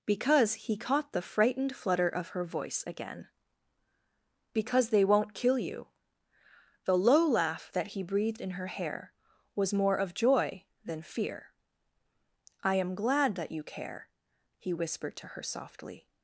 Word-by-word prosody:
"Because" 230 +2 +5
He 220 0 -3
caught 290 +6 -1
the - - 0
frightened 255 +8 +1
flutter 180 -4 +1
of 175 0 -4
her 180 - -3
voice 170 - -1
again. - - -9 1.2
"Because 235 +2 +2
they 210 -3 +5
won't 205 +1 +4
kill 255 +4 +2
you!" - - -5 1.0
The 185 -1 +4
low 280 - +6
laugh 165 - 0
that - - -2
he 195 -2 -6
breathed 205 +4 -1
in 185 - -5
her 185 0 -6
hair - - -6 0.4
was 195 -1 +1
more 195 -1 +3
of 195 -3 -2
joy 230 -6 +2 0.2
than 160 -1 -6
fear. - - -6 1.1
"I 190 0 +3
am 185 -1 -1
glad 260 +1 +2
that 170 -3 -6
you 155 -1 -6
care," - - -10 0.5
he 180 - -4
whispered 165 -2 -3
to - - -10
her - - -12
softly. - - -8
205 Hz, 150 wpm, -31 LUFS, 185-245 Hz, 1.2 s, low